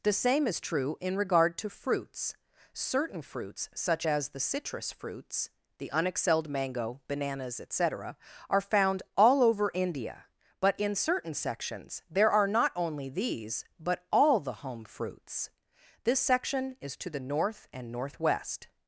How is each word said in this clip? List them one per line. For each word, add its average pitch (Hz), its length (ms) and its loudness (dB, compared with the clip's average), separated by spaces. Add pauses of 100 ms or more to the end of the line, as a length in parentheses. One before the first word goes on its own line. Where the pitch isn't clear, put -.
The 208 100 4
same 262 340 2
is 185 120 -2
true 143 400 -2
in 185 160 -2
regard 175 440 4
to 208 100 -6
fruits. - 680 -4 (380)
Certain 262 480 -4
fruits, - 540 -8
such 165 320 0
as 147 240 0
the 139 100 -12
citrus - 540 -4
fruits, - 560 -8 (280)
the 139 160 -8
unexcelled 160 540 0
mango, 131 640 -4
bananas, 139 500 -4
et - 140 -10
cetera, 123 420 -2 (340)
are 196 120 4
found 190 420 2 (140)
all 254 260 8
over 208 300 4
India; 151 540 -2 (340)
but 196 180 2
in 208 160 0
certain 320 380 -2
sections - 760 -6
there 196 220 4
are 208 160 4
not 226 300 2
only 151 320 -2
these, 135 560 -4 (120)
but 170 320 -4
all 262 300 6
the 135 240 -6
home 120 220 -8
fruits. - 640 -8 (560)
This 262 160 2
section 262 580 0
is 139 160 -8
to - 140 -10
the 147 100 -6
north 151 540 -2
and 120 180 -8
northwest. 135 800 -2 (180)